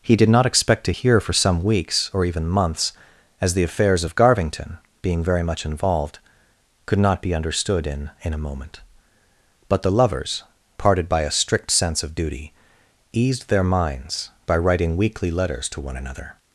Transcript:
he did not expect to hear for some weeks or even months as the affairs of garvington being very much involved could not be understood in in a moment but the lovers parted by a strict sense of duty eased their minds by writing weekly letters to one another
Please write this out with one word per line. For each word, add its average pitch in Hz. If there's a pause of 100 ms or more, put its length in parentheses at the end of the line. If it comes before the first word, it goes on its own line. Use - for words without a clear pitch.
he 117
did 110
not 120
expect -
to 92
hear 117
for -
some 87
weeks 101
or 95
even 82
months 87 (480)
as 92
the 92
affairs 90
of 82
garvington 85 (240)
being 85
very 87
much 82
involved 78 (680)
could 98
not 98
be 90
understood 80
in 71 (120)
in 82
a 76
moment 69 (840)
but 98
the 92
lovers 101 (340)
parted 92
by 80
a 73
strict -
sense 85
of 78
duty 73 (640)
eased 123
their 98
minds 78 (140)
by 82
writing 85
weekly 98
letters 87
to -
one 67
another 65 (200)